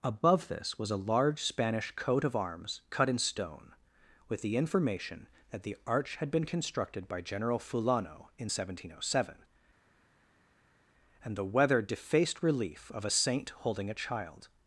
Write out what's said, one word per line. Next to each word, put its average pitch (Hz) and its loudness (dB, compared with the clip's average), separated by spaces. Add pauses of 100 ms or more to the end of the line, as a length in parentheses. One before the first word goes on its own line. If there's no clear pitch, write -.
Above 160 4
this - -6
was 107 -4
a 104 2
large 120 2
Spanish 113 0
coat 135 2
of 143 0
arms 85 -4
cut 135 2
in 123 2
stone, 76 -4 (540)
with 107 -2
the 107 0
information 127 0 (240)
that 104 -10
the 101 -8 (100)
arch 131 0
had 143 -4
been 160 2
constructed 113 -4
by 90 -4
General 110 -2
Fulano 113 0 (100)
in 113 -8
seventeen 92 -6
oh - -20
seven; - -2 (1800)
and 110 -6
the 101 -2
weather 123 4
defaced 151 0
relief 123 0
of 104 -6
a 104 -2
saint - 0
holding 101 -4
a 107 -8
child. 90 -6 (180)